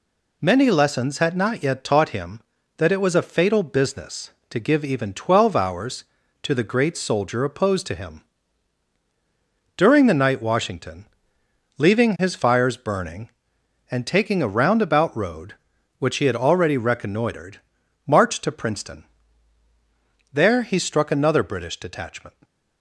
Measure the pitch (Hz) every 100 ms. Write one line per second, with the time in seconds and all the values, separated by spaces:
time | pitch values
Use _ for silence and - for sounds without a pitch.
0 | _ _ _ _ 156 262 269 160 143 -
1 | 123 143 165 180 202 233 139 131 - 143
2 | 156 101 87 107 _ _ _ - 160 190
3 | 196 165 - - 185 214 156 135 135 -
4 | 76 - - _ _ 123 110 151 147 131
5 | 104 98 - 190 226 143 95 87 113 -
6 | _ _ _ _ - 123 107 123 151 -
7 | - 110 98 117 139 - 196 196 - 90
8 | 90 78 _ _ _ _ _ _ _ _
9 | _ _ _ _ _ _ _ - 185 294
10 | 254 156 135 135 113 117 - 87 - 80
11 | 107 _ _ _ _ _ _ - 156 220
12 | 233 185 185 - 123 123 127 113 - 98
13 | 85 87 113 _ _ _ _ _ _ 127
14 | 120 180 214 196 120 104 147 226 190 151
15 | 160 113 92 78 92 - _ _ _ _
16 | 127 - 143 113 131 180 165 139 113 117
17 | 104 104 117 80 85 - _ _ _ _
18 | - 151 233 - - - 113 104 - -
19 | _ _ _ _ _ _ _ _ _ _
20 | _ _ _ 135 185 247 233 185 - 151
21 | 151 147 151 151 101 92 85 - 90 -
22 | 82 - - _ _ _ _ _